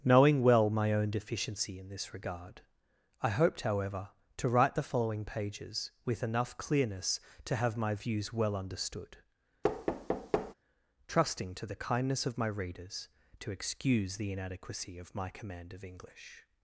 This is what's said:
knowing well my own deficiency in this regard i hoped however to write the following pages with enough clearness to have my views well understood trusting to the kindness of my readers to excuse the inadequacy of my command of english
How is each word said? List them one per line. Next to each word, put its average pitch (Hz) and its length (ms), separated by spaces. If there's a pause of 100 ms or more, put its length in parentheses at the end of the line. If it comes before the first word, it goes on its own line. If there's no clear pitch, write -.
knowing 135 380
well 117 300
my 107 200
own 107 200
deficiency 104 640
in 92 100
this 98 240
regard 95 500 (600)
i 127 80
hoped 143 320
however 98 480 (280)
to - 100
write 123 260
the 151 80
following 110 440
pages 104 680 (140)
with 120 180
enough 117 340
clearness 113 640 (260)
to 135 100
have 113 220
my 107 160
views 107 400
well 107 220
understood 95 600 (1900)
trusting 107 460
to - 120
the 101 100
kindness 131 500
of 123 100
my 113 120
readers 92 600 (320)
to - 100
excuse 101 680
the 101 120
inadequacy 95 680
of 90 160
my 95 160
command 87 420
of 95 140
english - 580 (200)